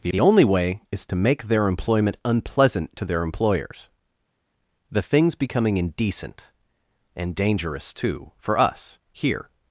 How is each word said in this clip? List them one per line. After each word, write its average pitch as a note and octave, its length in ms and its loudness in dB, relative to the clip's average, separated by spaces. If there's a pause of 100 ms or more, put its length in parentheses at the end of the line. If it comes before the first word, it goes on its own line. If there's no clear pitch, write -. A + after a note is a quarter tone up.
The F2 120 -4
the F#2+ 120 0
only F#3+ 240 6
way F#2+ 360 2 (100)
is - 160 -2
to F#2+ 100 -4
make A2+ 280 0
their G#2+ 240 2
employment G#2 560 0
unpleasant A#2+ 720 0
to - 80 -8
their E2+ 180 -2
employers. E2+ 680 -2 (1000)
The G#2 120 0
thing's D#3+ 320 2
becoming A#2 420 0
indecent. F2 680 -4 (680)
And F2 200 -6
dangerous F2+ 580 -2
too, - 440 -6
for - 220 -2
us, - 400 -2 (120)
here." - 380 -4 (220)